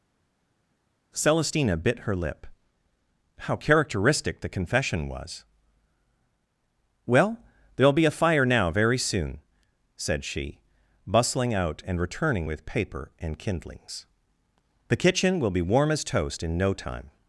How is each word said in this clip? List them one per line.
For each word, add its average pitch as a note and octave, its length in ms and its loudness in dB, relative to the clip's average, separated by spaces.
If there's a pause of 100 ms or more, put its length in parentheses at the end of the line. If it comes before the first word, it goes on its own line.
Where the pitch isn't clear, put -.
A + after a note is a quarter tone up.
(1160)
Celestina D3 640 2
bit A#2 240 -2
her G#2 140 -4
lip. E2+ 320 -6 (920)
How B2+ 140 -4
characteristic C3 840 0
the - 160 -8
confession F#2 500 -2
was! - 380 -12 (1600)
"Well, F3+ 320 4 (400)
there'll C#3 240 6
be D#3+ 60 6
a D3 100 0
fire D#3+ 300 4
now A2 240 4
very A2 260 2
soon," D2 440 -2 (540)
said D2+ 300 -4
she, - 340 -8 (480)
bustling A#2+ 460 0
out F2 320 0
and F2+ 160 -2
returning F2+ 480 -2
with D#2 200 -8
paper D2+ 520 -6
and D#2 220 -8
kindlings. - 680 -10 (840)
"The A#2 140 0
kitchen F#3 380 2
will A2+ 100 2
be F2 180 0
warm C#3 220 4
as D3+ 140 -2
toast E2 400 -4
in E2 120 -2
no F#2+ 180 2
time. B1+ 360 -10 (200)